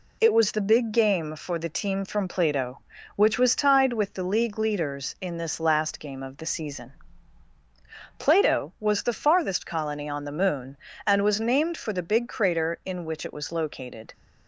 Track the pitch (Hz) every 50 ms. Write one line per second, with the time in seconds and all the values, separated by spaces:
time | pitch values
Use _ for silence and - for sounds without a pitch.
0 | _ _ _ _ 220 233 214 226 214 - - 214 196 196 220 247 240 220 214 240
1 | 220 208 202 175 160 151 156 147 - - 175 165 185 208 _ - - 202 190 196
2 | 196 - - 208 196 175 - - 175 151 143 139 127 123 131 - _ - - -
3 | - - - - 208 220 214 240 254 240 - - - 277 277 269 269 262 240 220
4 | 202 - _ 190 180 180 202 226 233 226 208 220 220 220 208 185 160 143 139 139
5 | - - - _ 190 180 170 165 165 156 - - 160 160 156 151 156 151 - -
6 | - 143 135 135 135 135 135 - 156 - - - 160 147 139 - 120 113 - -
7 | - - - - - - - - - - - _ _ _ _ _ - - - -
8 | - - _ _ - - 320 392 359 185 139 120 131 165 _ _ 214 208 208 202
9 | - 247 226 - - 294 330 370 311 208 180 - - - 175 165 151 147 147 147
10 | 147 151 147 147 147 143 147 156 190 190 147 135 123 131 139 _ - - - -
11 | - 208 202 202 202 208 202 208 226 233 247 285 311 339 330 - - 233 196 185
12 | 170 170 208 233 240 - - - 220 185 170 165 160 165 170 _ _ 190 185 180
13 | 165 160 160 - - 170 - 147 147 - 175 165 160 151 - - 131 123 - 113
14 | 113 - - _ _ _ _ _ _